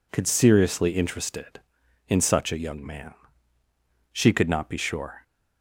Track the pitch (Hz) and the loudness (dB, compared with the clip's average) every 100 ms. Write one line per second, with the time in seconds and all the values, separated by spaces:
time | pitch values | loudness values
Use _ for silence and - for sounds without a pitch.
0 | _ - 95 - 120 104 90 - 87 90 | _ -4 -2 4 6 6 4 0 -2 0
1 | 87 - - 73 - - _ _ _ _ | -4 -4 -10 -10 -16 -20 _ _ _ _
2 | _ 95 - 80 - 80 80 76 71 76 | _ 0 2 0 -2 -8 -8 -10 -12 -14
3 | 64 - _ _ _ _ _ _ _ _ | -16 -20 _ _ _ _ _ _ _ _
4 | _ - 120 - 82 80 78 78 - 80 | _ 2 2 4 0 0 -4 -8 -6 -8
5 | 69 - _ _ _ _ | -10 -14 _ _ _ _